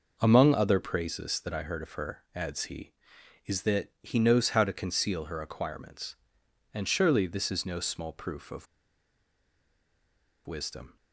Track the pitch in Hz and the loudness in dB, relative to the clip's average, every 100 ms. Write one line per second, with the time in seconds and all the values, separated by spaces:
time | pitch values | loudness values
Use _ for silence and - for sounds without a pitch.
0 | _ _ 110 120 147 135 104 95 - 85 | _ _ 6 8 8 6 4 2 2 -4
1 | 85 - 78 - - 78 76 82 78 - | -4 -8 -8 -8 -6 -6 -6 -8 -8 -8
2 | 76 - _ 87 80 73 - - - _ | -8 -10 _ -8 -8 -6 -8 -10 -12 _
3 | _ - - _ - 98 - 101 - _ | _ -20 -20 _ -6 -2 0 0 -2 _
4 | - 120 113 120 - 113 98 - 92 - | -4 2 6 4 4 2 2 -2 -4 -2
5 | - 87 78 82 78 - 82 76 - - | -2 -4 -6 -8 -8 -6 -6 -6 -14 -14
6 | - - _ _ _ _ _ 110 95 - | -14 -16 _ _ _ _ _ -6 -4 2
7 | 190 127 92 95 - 92 92 87 - - | 4 4 2 -2 -4 -4 -4 -4 -6 -6
8 | 80 - - 73 - 69 - _ _ _ | -8 -8 -8 -8 -10 -14 -14 _ _ _
9 | _ _ _ _ _ _ _ _ _ _ | _ _ _ _ _ _ _ _ _ _
10 | _ _ _ _ - 78 - 64 62 _ | _ _ _ _ -10 -8 -8 -12 -16 _
11 | _ | _